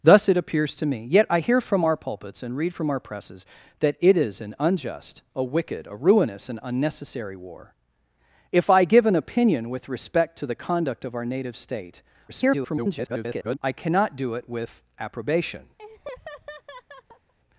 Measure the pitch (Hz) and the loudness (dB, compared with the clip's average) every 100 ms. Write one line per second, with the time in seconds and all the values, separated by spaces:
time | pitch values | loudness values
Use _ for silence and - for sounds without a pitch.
0 | 147 202 - 180 - 156 151 - 151 120 | 10 8 8 0 0 -2 -2 -2 -2 -2
1 | 117 180 214 170 165 254 - 190 165 156 | 2 2 4 0 2 0 2 0 0 -2
2 | - 104 101 - 120 127 170 175 160 135 | -6 -10 -12 -12 -10 -4 -6 -4 -4 -4
3 | - 104 - 95 - - - _ 147 143 | -6 -12 -12 -16 -20 -20 -20 _ 0 4
4 | 175 185 120 98 104 - 156 185 120 73 | 4 6 2 -4 -12 -2 0 0 -4 -10
5 | - - _ - 127 156 160 87 80 104 | -14 -18 _ -6 -2 -2 -4 -10 -10 0
6 | 147 220 135 101 - 120 131 123 147 - | 4 6 4 -2 -10 -10 -6 -2 -2 -4
7 | 143 131 104 95 90 82 - _ _ _ | -10 -8 -10 -10 -14 -16 -20 _ _ _
8 | _ _ _ _ _ 175 170 190 156 233 | _ _ _ _ _ 2 6 6 8 6
9 | 220 175 - - 240 135 117 127 - 127 | 6 2 0 2 4 2 -2 -8 -6 -8
10 | - 170 160 - 131 117 - 175 151 117 | 0 0 0 -4 -8 -6 -2 -2 -2 -4
11 | 127 120 120 131 127 117 - 117 90 - | -8 -6 -6 -6 -6 -10 -8 -8 -8 -18
12 | _ _ - - 262 196 123 151 220 - | _ _ -16 -2 0 0 -2 -2 -2 -4
13 | - 120 113 110 117 - 135 - 170 180 | -6 -6 -6 -6 -4 -4 -4 -4 0 0
14 | 214 135 131 117 - 117 113 - _ - | 0 -2 -4 -4 -6 -6 -6 -10 _ -12
15 | 110 - 113 170 165 76 69 _ 427 440 | -10 -8 -2 -2 -2 -10 -18 _ -20 -16
16 | 587 508 622 587 - 605 - 523 _ 554 | -14 -14 -16 -16 -16 -18 -18 -20 _ -20
17 | _ 466 _ _ _ | _ -20 _ _ _